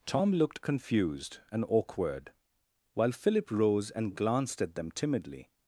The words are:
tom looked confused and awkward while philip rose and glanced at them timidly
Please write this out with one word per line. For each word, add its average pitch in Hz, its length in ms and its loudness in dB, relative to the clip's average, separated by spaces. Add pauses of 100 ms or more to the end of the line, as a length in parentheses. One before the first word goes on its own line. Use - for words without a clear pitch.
tom 196 280 2
looked 160 280 2
confused 98 760 0 (120)
and 110 160 -2
awkward 85 640 -2 (600)
while 117 180 2
philip 208 400 0
rose 104 400 2
and 110 240 -4
glanced 117 460 0
at 87 140 -4
them 82 160 -6
timidly 78 580 -4 (200)